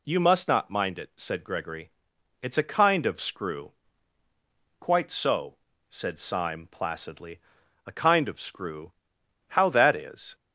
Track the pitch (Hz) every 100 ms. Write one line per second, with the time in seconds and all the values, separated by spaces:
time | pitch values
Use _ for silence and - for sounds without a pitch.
0 | - 180 175 185 - 123 - 101 98 87
1 | - - - 95 90 87 80 80 - _
2 | _ _ _ _ 127 156 151 - 202 190
3 | 113 87 - - 98 73 71 _ _ _
4 | _ _ _ _ _ _ _ _ - 175
5 | - - 143 101 71 _ _ _ _ -
6 | 92 78 - 95 85 80 82 - 87 80
7 | - 80 85 85 _ _ _ _ - -
8 | 160 170 117 85 - - 87 78 82 _
9 | _ _ _ _ _ - 190 123 139 80
10 | 67 - - - _